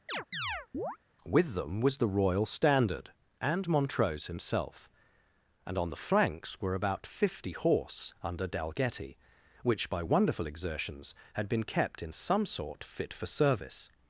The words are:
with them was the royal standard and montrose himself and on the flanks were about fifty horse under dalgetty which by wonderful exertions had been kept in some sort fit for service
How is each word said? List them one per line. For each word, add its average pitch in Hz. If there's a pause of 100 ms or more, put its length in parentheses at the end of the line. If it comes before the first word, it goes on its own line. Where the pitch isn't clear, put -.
(1300)
with 131
them 87
was 131
the 117
royal 98
standard 123 (320)
and 165
montrose 135
himself 85 (800)
and 95
on 87
the 82
flanks 156
were 95
about 95
fifty -
horse -
under 87
dalgetty 82 (480)
which 117
by 87
wonderful 113
exertions 76 (200)
had 104
been 113
kept -
in 80
some 208
sort -
fit -
for -
service 120 (200)